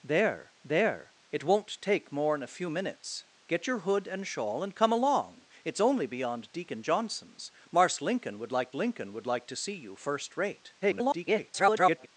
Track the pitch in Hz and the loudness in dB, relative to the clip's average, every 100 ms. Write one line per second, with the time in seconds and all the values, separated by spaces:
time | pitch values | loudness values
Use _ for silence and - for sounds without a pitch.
0 | 127 156 214 90 - _ - 156 214 92 | 2 2 2 0 -10 _ -2 2 2 0
1 | - _ _ 147 143 208 - - - 190 | -12 _ _ -4 2 2 0 -8 0 0
2 | - 143 151 151 123 - 175 156 180 - | 0 -2 0 0 -4 -8 -4 -4 -6 -8
3 | - - - _ - 170 - 247 170 202 | -12 -12 -14 _ -4 -2 -2 -4 0 0
4 | 190 190 190 - 110 123 196 - 226 233 | -2 -8 -6 -4 -2 -2 -4 2 2 4
5 | 269 254 92 - _ - 165 - 226 262 | 4 2 0 -12 _ -8 -8 2 4 4
6 | 131 123 127 120 - 170 180 113 113 175 | -2 -2 -4 -4 -8 -10 -8 -6 0 0
7 | 233 - 85 - - - - 170 180 - | 0 -8 -12 -18 -20 -20 0 4 4 2
8 | - 254 - 104 113 127 127 139 226 - | -2 -2 -4 -8 -2 -2 -2 -2 -2 -2
9 | 101 107 113 123 - 123 - 202 110 98 | -8 -6 -4 -4 -4 -8 -8 -10 -12 -8
10 | 143 143 - - 196 - - _ 196 202 | -6 -4 -6 -4 -4 -4 -18 _ 0 2
11 | 247 175 180 214 - - 196 214 190 165 | 0 0 0 0 -2 4 4 6 4 4
12 | - | -4